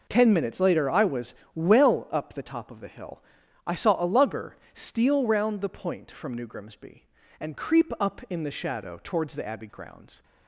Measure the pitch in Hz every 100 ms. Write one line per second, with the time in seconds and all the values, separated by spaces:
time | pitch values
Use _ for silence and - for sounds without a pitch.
0 | _ 220 240 196 120 - 190 160 139 165
1 | 208 135 120 - _ 165 165 226 277 147
2 | - 151 - - - 135 110 110 101 -
3 | 98 - _ _ _ _ - 175 226 185
4 | 175 220 269 131 - - _ - - -
5 | 247 285 240 214 214 208 190 - 185 104
6 | 104 - 143 120 117 110 113 - - -
7 | _ _ _ _ 160 - - 330 330 247
8 | 196 - - 175 151 - 160 120 95 85
9 | - 170 151 139 107 95 107 - 85 85
10 | 95 - _ _